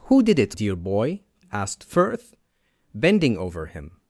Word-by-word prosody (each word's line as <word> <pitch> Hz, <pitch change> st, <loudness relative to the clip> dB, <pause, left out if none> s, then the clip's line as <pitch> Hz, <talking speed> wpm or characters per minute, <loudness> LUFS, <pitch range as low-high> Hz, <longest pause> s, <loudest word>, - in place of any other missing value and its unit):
"Who 265 Hz, 0 st, +6 dB
did 215 Hz, -3 st, +4 dB
it, -, -, 0 dB
dear 100 Hz, -3 st, -3 dB
boy?" 105 Hz, -, -2 dB, 0.3 s
asked 100 Hz, -1 st, -6 dB
Firth, 235 Hz, +7 st, -1 dB, 0.6 s
bending 160 Hz, -, +3 dB
over 85 Hz, -4 st, -8 dB
him. 80 Hz, +1 st, -17 dB
110 Hz, 145 wpm, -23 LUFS, -, 0.6 s, Who